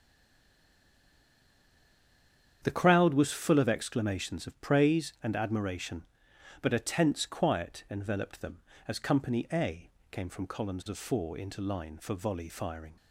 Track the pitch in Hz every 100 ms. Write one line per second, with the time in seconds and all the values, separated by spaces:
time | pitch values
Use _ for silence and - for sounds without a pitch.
0 | _ _ _ _ _ _ _ _ _ _
1 | _ _ _ _ _ _ _ _ _ _
2 | _ _ _ _ _ _ - - 180 175
3 | 175 139 143 - - 151 120 107 - 127
4 | 104 92 - 90 - - - 143 147 160
5 | 147 - 117 107 110 107 101 90 - 82
6 | - _ _ _ - - 131 117 - -
7 | 160 131 - - 165 95 87 - - 101
8 | 101 101 104 - 82 82 _ - - -
9 | - 139 135 117 - 165 123 82 - _
10 | _ - 90 - 95 - 107 92 - 95
11 | - 127 80 82 98 101 98 95 80 78
12 | - 95 104 87 85 - 92 80 78 80
13 | _